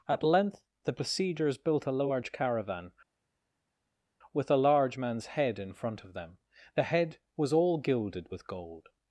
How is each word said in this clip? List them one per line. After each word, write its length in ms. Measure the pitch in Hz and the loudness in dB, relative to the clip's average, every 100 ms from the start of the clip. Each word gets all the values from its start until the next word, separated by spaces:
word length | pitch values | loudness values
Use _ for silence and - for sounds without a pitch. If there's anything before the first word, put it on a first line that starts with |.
| - | -2
At 160 | 143 | 0
length 400 | 156 180 202 - _ _ | 4 4 2 -6 _ _
the 100 | - | -6
besiegers 640 | 131 139 - 190 156 151 131 | -4 -4 -2 -2 0 0 0
built 260 | 165 151 | 0 0
a 60 | - | 0
large 400 | 131 139 131 - | 0 0 0 -4
caravan, 600 | - 131 117 101 90 90 _ _ _ _ _ _ _ _ _ _ _ _ _ - | -2 0 0 -2 -6 -8 _ _ _ _ _ _ _ _ _ _ _ _ _ -6
with 160 | 147 135 | -4 2
a 60 | 139 | 4
large 420 | 139 147 135 131 | 6 4 2 0
man's 300 | 123 117 - | -4 -4 -6
head 320 | - 135 101 | -2 -2 -2
in 140 | 95 | -10
front; 320 | 92 117 107 | -6 -6 -6
of 80 | 92 | -10
them 240 | 90 85 92 _ _ - | -12 -12 -16 _ _ -4
the 80 | - | -2
head 340 | 135 170 170 - _ - | 0 0 0 -4 _ -4
was 160 | 143 | 2
all 260 | 156 180 165 | 4 4 2
gilded 520 | 135 127 104 90 85 | 0 0 0 -6 -10
with 160 | 92 - | -12 -10
gold. 420 | 92 85 82 - _ _ | -10 -10 -14 -18 _ _